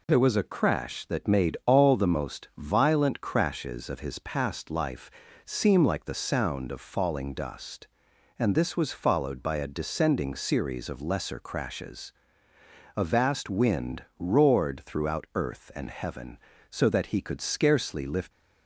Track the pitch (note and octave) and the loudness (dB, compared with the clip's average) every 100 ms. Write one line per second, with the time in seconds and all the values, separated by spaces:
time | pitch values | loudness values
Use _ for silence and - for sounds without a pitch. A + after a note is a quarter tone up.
0 | - C#3+ C3 G#2 - - G3+ E2 A#1+ - | 4 4 6 4 -2 0 0 0 -4 -12
1 | - D#2+ - F2+ E2+ D2 - C3 C#3 A#2+ | -6 -4 2 4 4 0 4 6 6 6
2 | F#2 D#2+ C#2+ - - - D2 G#2 C#3+ D#3 | 4 2 -2 -8 -16 -14 0 2 4 2
3 | C#3+ - - B2 D#2 - C#2 A#1+ - C#2 | 0 -2 -2 0 0 -2 -8 -8 -8 -6
4 | D2 - - C#3+ B2 - - D#2+ D2 B1+ | -6 -8 -6 -4 -4 -6 -6 -4 -4 -6
5 | - - - - - - G#3 F#3+ C3 D2+ | -16 -20 -20 -20 -12 0 4 6 4 2
6 | - - - C3+ G2+ C#2 B1+ C2+ - - | -4 -8 -2 0 0 -2 -6 -8 -6 -2
7 | F2+ D2 C#2 C2+ C2+ - - - - _ | -2 -2 -4 -6 -8 -8 -14 -16 -20 _
8 | _ _ _ - A2+ G2+ E3+ - D#3 - | _ _ _ -2 2 2 0 -2 -4 0
9 | C#3 E2+ C2+ C2 D#2+ D#2 C#2+ C#2+ - - | 0 2 -2 -4 -4 -4 -4 -6 -8 0
10 | D#3 C3+ C#2 C2+ - C3 D2 B1+ A1+ C2 | 2 2 -2 -6 -2 -2 -2 -4 -8 -8
11 | D2+ F#2+ - B1+ - D#2+ C2 - G1+ - | -4 -4 -4 -10 -8 -8 -8 -10 -14 -14
12 | - _ _ _ _ _ - - - - | -18 _ _ _ _ _ -20 -20 -8 -4
13 | E2+ A#2 B2+ C#3+ - G2 B2 D#2 B1 - | 2 2 2 0 -4 2 2 2 -2 -6
14 | - _ F2 A#2+ D3+ A#2 D2+ C#2+ - D#2+ | -10 _ 2 6 6 6 2 -4 -6 -2
15 | D2+ D#2 - G2 C2+ G#1+ - - A#1 - | -2 -2 -4 -4 -4 -6 -14 -12 -10 -6
16 | F2+ - B1 - _ _ _ - A2+ G2 | -8 -8 -14 -16 _ _ _ 0 2 2
17 | - G#2 - C#2 - - D3+ D3 - D#2 | 0 -4 -4 -8 -6 0 2 2 0 -8
18 | C2+ F2 - _ _ _ | -4 -4 -6 _ _ _